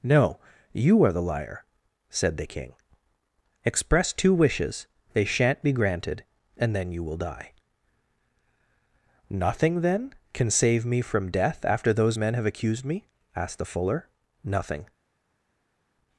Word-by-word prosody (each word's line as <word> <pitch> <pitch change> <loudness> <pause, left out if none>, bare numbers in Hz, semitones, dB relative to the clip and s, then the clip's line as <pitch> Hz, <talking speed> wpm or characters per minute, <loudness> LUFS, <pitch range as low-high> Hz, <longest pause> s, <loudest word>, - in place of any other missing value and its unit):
'No, 145 +1 +5 0.3
you 190 - +6
are - - +6
the 90 0 -2
liar!' 75 -5 -6 0.5
said - - 0
the - - -6
king. - - -11 0.9
'Express 175 +4 +2
two 190 0 +4
wishes; 155 -9 +2 0.3
they 105 - +3
shan't 125 +6 +2
be 145 -3 +2
granted, 100 -9 -1 0.3
and 115 -3 0
then 90 -2 -3
you 85 0 -6
will 80 -1 -7
die.' 85 -5 -8 1.8
'Nothing, 135 - +1
then, 200 +10 0 0.2
can 125 -4 0
save 115 +1 +4
me 120 0 +1
from 110 -5 -2
death - - 0
after 115 - +2
those 110 0 +2
men 110 +2 -1
have 120 -3 -2
accused 110 +4 -2
me?' 170 +9 -5 0.3
asked - - -6
the - - -4
fuller. - - -3 0.4
'Nothing.' - - -4
115 Hz, 135 wpm, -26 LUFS, 100-145 Hz, 1.8 s, you